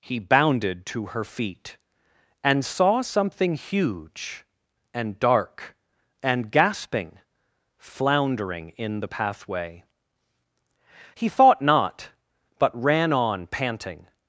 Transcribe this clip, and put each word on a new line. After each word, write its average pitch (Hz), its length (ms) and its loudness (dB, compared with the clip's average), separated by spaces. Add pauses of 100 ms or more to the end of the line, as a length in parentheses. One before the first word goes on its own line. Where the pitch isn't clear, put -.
He 123 180 -6
bounded 107 680 2
to 110 200 -6
her 113 160 -6
feet - 540 -8 (680)
and 139 220 2
saw 202 360 2
something 196 540 -2
huge 113 920 -6 (480)
and 110 260 -6
dark 120 560 0 (480)
and 123 280 -2
gasping 147 680 0 (580)
floundering 123 1000 -2
in 107 240 -4
the 104 100 -6
pathway. 90 760 -6 (1300)
He 226 140 -2
thought 262 320 6
not 143 480 2 (500)
but 135 160 2
ran 151 380 0
on 107 340 -2
panting. 104 600 -8 (220)